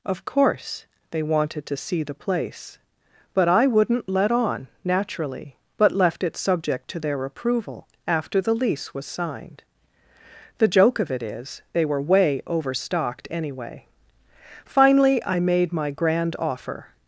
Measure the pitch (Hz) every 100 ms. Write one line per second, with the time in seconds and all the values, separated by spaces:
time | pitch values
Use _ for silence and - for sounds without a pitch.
0 | - 185 - 277 269 - - - _ _
1 | _ 160 156 156 151 156 - 139 - 170
2 | 147 139 - 180 113 - - - _ _
3 | _ _ _ - 175 185 269 220 214 240
4 | - 185 208 240 214 110 131 _ 180 180
5 | 196 - 147 127 143 _ _ _ 214 202
6 | 180 - 175 - - 180 160 127 - 165
7 | 156 139 135 - 233 240 180 117 _ _
8 | - 160 - 196 190 226 247 147 - 139
9 | - - 170 123 - 139 _ _ _ _
10 | _ _ - - - _ 220 196 214 254
11 | 170 127 113 110 135 - _ 180 151 143
12 | 147 190 170 139 - 170 147 127 - 175
13 | 131 123 - 170 156 131 117 135 _ _
14 | _ _ _ _ - - - - 269 277
15 | 269 269 - 185 180 180 175 165 147 143
16 | 165 165 170 165 156 127 - 131 - _